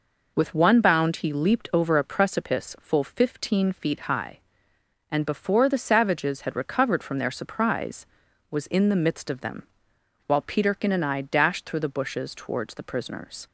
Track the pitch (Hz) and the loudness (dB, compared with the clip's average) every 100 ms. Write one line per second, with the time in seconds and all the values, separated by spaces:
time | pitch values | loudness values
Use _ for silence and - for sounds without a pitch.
0 | _ _ _ - 160 156 175 233 202 160 | _ _ _ -2 0 4 6 6 6 6
1 | 160 165 156 143 165 233 - 170 165 151 | 2 0 -2 0 2 0 0 0 4 2
2 | 139 - 196 - - 127 - - - 151 | 2 0 2 0 -2 -4 -4 -18 -2 0
3 | 135 - 247 - - 196 190 185 151 147 | 0 0 -2 -2 -2 0 0 -2 -4 -4
4 | - 127 64 - _ _ _ _ _ _ | -4 -4 -4 -14 _ _ _ _ _ _
5 | _ 156 151 147 - 208 269 262 - 220 | _ -2 -2 -4 0 2 4 0 2 2
6 | 214 170 143 139 - - - - 262 170 | 2 0 -2 -4 -6 -6 -4 0 2 0
7 | - 135 123 - - - 226 151 - - | -2 -2 -2 -4 -10 -2 -2 0 -6 -10
8 | - _ _ _ _ 151 - 185 202 196 | -20 _ _ _ _ -6 -2 0 2 2
9 | 160 - - 131 - - - _ _ _ | 0 -2 -8 -8 -8 -10 -18 _ _ _
10 | _ _ - 143 - - 202 196 208 190 | _ _ 0 0 2 0 0 0 -2 0
11 | 147 139 139 147 156 185 - 156 147 135 | 0 -2 0 2 2 0 -6 -4 -2 -4
12 | 135 127 131 - - 127 110 - - 127 | -4 -6 -8 -12 -6 -4 -4 -10 -6 -6
13 | 113 107 - - - | -6 -12 -12 -18 -18